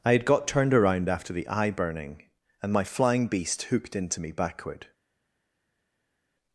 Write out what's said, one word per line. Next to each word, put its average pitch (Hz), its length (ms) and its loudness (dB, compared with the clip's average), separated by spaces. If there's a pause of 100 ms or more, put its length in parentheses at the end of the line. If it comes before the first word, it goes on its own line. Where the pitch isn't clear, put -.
I 120 100 4
had 120 120 4
got 143 220 4
turned 135 260 2
around 95 360 4
after 90 220 -4
the 87 160 -4
eye 104 240 0
burning 80 520 -6 (400)
and 101 80 -4
my 104 120 2
flying 123 440 0
beast 92 360 -4
hooked - 320 -4
into 92 260 -4
me 80 100 -8
backward. 85 560 -6 (1700)